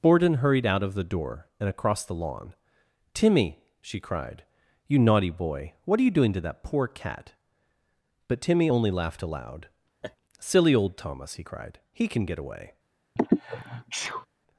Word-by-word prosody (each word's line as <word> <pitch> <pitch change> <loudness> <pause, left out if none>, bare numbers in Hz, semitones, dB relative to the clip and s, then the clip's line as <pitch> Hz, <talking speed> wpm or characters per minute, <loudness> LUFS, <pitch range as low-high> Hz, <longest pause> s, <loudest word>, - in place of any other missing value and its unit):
Borden 170 0 +7
hurried 135 -2 +3
out 100 -2 +2
of 95 -1 -3
the 100 -1 -3
door 85 - -7
and 100 - -2
across 105 +1 -1
the 90 - -8
lawn.: 85 -1 -8 0.6
Timmy!" 175 - +3 0.2
she - - -9
cried." - - -8 0.4
You 145 -1 +4
naughty 105 -6 +6
boy, 80 -2 -7
what 210 +5 +2
are - - +5
you 255 - +5
doing 130 - +4
to 95 - -4
that 85 -4 -9
poor - - -1
cat?' - - -11 0.9
But 125 0 -2
Timmy 170 -2 +3
only 115 -7 +3
laughed 85 -3 -4
aloud." 75 -6 -9 0.7
Silly 165 -7 +5
old 100 -5 +2
Thomas!" 70 0 -10
he - - -14
cried." - - -14
He 230 - -1
can 115 - -2
get 85 -2 -6
away." 70 - -12
105 Hz, 155 wpm, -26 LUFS, -, 0.9 s, Borden